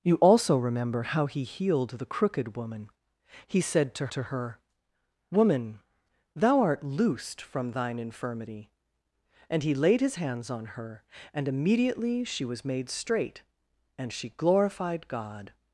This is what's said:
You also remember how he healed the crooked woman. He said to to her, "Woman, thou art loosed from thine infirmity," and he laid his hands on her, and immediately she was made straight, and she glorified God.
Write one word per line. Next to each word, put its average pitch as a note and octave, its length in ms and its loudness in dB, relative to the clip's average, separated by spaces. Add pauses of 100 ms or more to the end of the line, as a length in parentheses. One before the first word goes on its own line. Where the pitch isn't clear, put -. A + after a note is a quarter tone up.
You F3 120 6
also F#3 420 8
remember A#2+ 460 -2
how D3+ 240 0
he C#3 160 -4
healed C#3 480 -2
the A#2+ 160 -10
crooked C3 500 -2
woman. A2+ 320 -8 (560)
He F#3 160 2
said D3 340 0
to C#3 160 -4
to C3 120 -6
her, B2 360 -8 (720)
"Woman, C#3 500 2 (540)
thou B3 260 4
art D#3+ 220 2
loosed D3 580 -2
from B2 320 -6
thine A#2+ 260 -4
infirmity," A2+ 720 -8 (760)
and D#3+ 160 0
he D3 120 2
laid F3+ 260 4
his C4+ 140 0
hands B2 360 -6
on A2+ 280 -8
her, A2+ 260 -12 (300)
and C#3+ 160 -2
immediately A#3+ 760 0
she C#3+ 220 -6
was A#2+ 180 -6
made C3 260 -4
straight, - 540 -4 (540)
and B2 160 -8
she - 240 -10
glorified F3+ 720 0
God. G#2+ 420 -8 (220)